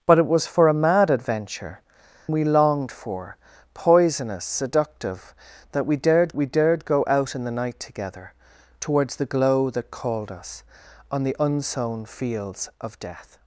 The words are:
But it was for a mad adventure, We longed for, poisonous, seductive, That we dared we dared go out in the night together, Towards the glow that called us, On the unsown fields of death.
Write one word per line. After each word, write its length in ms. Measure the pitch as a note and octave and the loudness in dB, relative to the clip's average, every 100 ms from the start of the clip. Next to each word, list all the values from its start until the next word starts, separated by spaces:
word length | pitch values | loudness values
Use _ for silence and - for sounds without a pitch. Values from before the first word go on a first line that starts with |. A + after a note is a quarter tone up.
But 120 | - E3 | 6 6
it 100 | D3 | 6
was 200 | D#3+ - | 0 0
for 200 | - D#3+ | 2 4
a 60 | |
mad 360 | D3+ D#3+ F#3+ F#3+ | 4 2 4 4
adventure, 720 | C3 A#2+ A2 G2+ - E2+ - _ _ _ _ - | 2 -2 -6 -6 -12 -12 -14 _ _ _ _ -4
We 140 | D#3 | -2
longed 480 | D3+ D3+ D3+ D3 C3 | 4 4 4 2 -4
for, 440 | - A#2 F#2 F2+ - _ - _ | -10 -10 -10 -10 -18 _ -20 _
poisonous, 680 | - E3+ E3+ F3 C#3+ A#2 F#2 | -2 6 6 6 0 -6 -8
seductive, 920 | - - C3 D#3 D3 _ G2+ F#2 - _ - - _ | -8 -6 0 0 0 _ -6 -6 -14 _ -20 -20 _
That 140 | C#3+ C3 | -4 0
we 100 | D3 | 0
dared 380 | D#3+ D#3+ F3 D3 | 4 4 2 -2
we 100 | C#3 | -2
dared 400 | D#3 D#3 E3 | 2 2 0
go 200 | - C#3+ - | 0 -2 2
out 280 | C#3 C3+ | 0 0
in 100 | C3 | -6
the 120 | A#2+ A#2+ | -6 -4
night 220 | B2 - | -6 -8
together, 540 | - - F#2+ F#2 F#2 _ _ _ _ _ | -14 -10 -10 -10 -20 _ _ _ _ _
Towards 360 | - D3 C3+ - | -2 0 -2 -4
the 100 | C3+ | -4
glow 440 | C3+ C3 C3+ C3+ | 0 2 2 0
that 200 | A#2+ - | -4 -8
called 400 | - B2+ A2+ G#2 | -8 -6 -6 -8
us, 320 | F#2 - - _ - - - _ | -14 -16 -18 _ -20 -20 -20 _
On 120 | C#3 | -4
the 140 | C3+ - | -4 0
unsown 680 | D3 D3 C#3 - A#2 A2+ | 0 0 -4 -6 -4 -6
fields 640 | A2 - B2+ A2+ G2+ F#2 - _ | -12 -6 -4 -4 -6 -10 -14 _
of 180 | A2 - | -14 -10
death. 400 | F2+ F2 - _ | -14 -14 -20 _